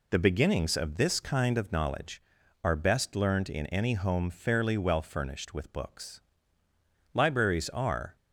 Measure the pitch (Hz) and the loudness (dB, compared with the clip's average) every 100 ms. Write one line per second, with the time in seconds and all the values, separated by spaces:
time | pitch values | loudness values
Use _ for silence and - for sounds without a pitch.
0 | _ 95 95 92 170 185 80 - 80 76 | _ 4 4 4 2 2 0 -2 -4 0
1 | 156 - - 135 123 117 98 82 73 67 | 0 0 -2 0 2 0 -2 -2 -2 -4
2 | - - _ _ _ _ - 78 90 123 | -10 -16 _ _ _ _ -2 2 2 0
3 | - 101 98 95 95 78 73 92 120 110 | -2 0 2 2 0 -4 -2 -2 0 0
4 | 95 90 87 - - 117 113 107 90 80 | 0 0 -2 -4 -2 0 2 0 2 0
5 | - 76 69 69 - 73 - 73 - - | 0 -6 -6 -8 -10 -10 -8 -10 -10 -12
6 | - - _ _ _ _ _ _ _ _ | -18 -18 _ _ _ _ _ _ _ _
7 | _ 120 151 127 107 85 76 - 127 62 | _ 0 2 4 2 2 -2 -4 -2 -2
8 | 62 _ _ | -6 _ _